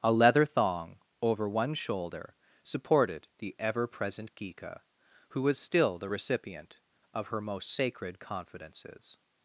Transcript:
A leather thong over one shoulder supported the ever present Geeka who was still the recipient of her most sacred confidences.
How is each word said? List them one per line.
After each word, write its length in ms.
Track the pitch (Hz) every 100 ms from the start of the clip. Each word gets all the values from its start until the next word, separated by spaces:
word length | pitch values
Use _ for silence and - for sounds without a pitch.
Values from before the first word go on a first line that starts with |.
A 80 | 113
leather 360 | 113 117 131 151
thong 520 | - 104 87 85 98 _ _
over 260 | 117 107 104
one 280 | 107 131
shoulder 580 | 151 - 98 87 80 - _ _ _
supported 640 | - 147 - 151 113 80 - _
the 140 | 101 -
ever 260 | 110 110
present 480 | 120 - 101 101 110
Geeka 500 | - 98 - - - _ _ _ _ _
who 120 | 135
was 180 | 135 135
still 380 | - 175 131 87
the 120 | 98
recipient 720 | 101 - 123 - 82 78 - _ _ _
of 160 | 113 104
her 120 | 110
most 320 | 107 98 -
sacred 480 | - 127 - 92 92
confidences. 960 | - 98 85 87 80 - - - - - _ _